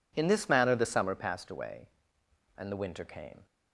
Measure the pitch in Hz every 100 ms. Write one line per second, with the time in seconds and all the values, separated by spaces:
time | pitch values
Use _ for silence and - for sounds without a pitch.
0 | _ - 160 208 - 135 123 120 117 117
1 | 95 95 101 90 - 78 57 53 - _
2 | _ _ _ _ _ - 101 101 98 85
3 | 85 87 76 - _ _ _